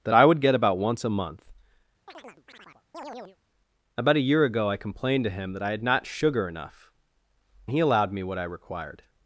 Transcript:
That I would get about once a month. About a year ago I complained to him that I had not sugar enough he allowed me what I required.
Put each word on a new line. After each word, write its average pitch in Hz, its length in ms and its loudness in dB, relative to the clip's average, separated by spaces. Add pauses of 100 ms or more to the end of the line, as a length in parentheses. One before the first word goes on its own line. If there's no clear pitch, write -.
That 110 120 0
I 120 120 10
would 160 140 6
get 135 160 4
about 107 220 2
once 110 260 -2
a 120 60 -2
month. 95 420 -6 (2500)
About 143 200 2
a 131 100 0
year 151 160 4
ago 110 260 0
I 101 60 -2
complained 131 480 -4
to 104 60 -2
him 92 240 -8
that 95 80 -8
I 101 80 -4
had 107 120 -6
not 127 240 0
sugar 120 440 -2
enough - 420 -14 (800)
he 143 100 0
allowed 110 320 2
me 98 120 -6
what 92 160 -6
I 87 40 -4
required. 85 580 -12 (240)